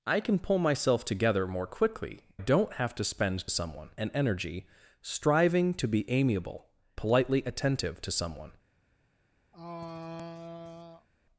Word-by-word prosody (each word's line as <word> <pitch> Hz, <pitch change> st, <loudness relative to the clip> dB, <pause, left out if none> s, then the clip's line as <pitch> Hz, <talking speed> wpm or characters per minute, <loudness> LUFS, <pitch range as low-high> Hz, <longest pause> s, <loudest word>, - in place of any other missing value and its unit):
I 200 Hz, -, +2 dB
can 210 Hz, -3 st, +1 dB
pull 195 Hz, +2 st, +1 dB
myself 135 Hz, -7 st, +2 dB
together 110 Hz, -3 st, +1 dB
more 90 Hz, 0 st, -5 dB
quickly 225 Hz, -, -2 dB
don't 210 Hz, -, +2 dB
have 120 Hz, -1 st, -3 dB
to 105 Hz, -, -3 dB
spend 100 Hz, -3 st, -2 dB
someone 80 Hz, -2 st, -4 dB
and 110 Hz, 0 st, -4 dB
energy 95 Hz, -, -2 dB, 0.3 s
striving 175 Hz, +4 st, +3 dB
to 125 Hz, -, -2 dB
be 110 Hz, +2 st, 0 dB
amiable 125 Hz, -8 st, 0 dB, 0.3 s
politely 130 Hz, +4 st, +3 dB
attentive 135 Hz, +1 st, -2 dB
to -, -, -5 dB
someone. 75 Hz, -3 st, -4 dB
120 Hz, 115 wpm, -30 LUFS, 95-145 Hz, 0.3 s, striving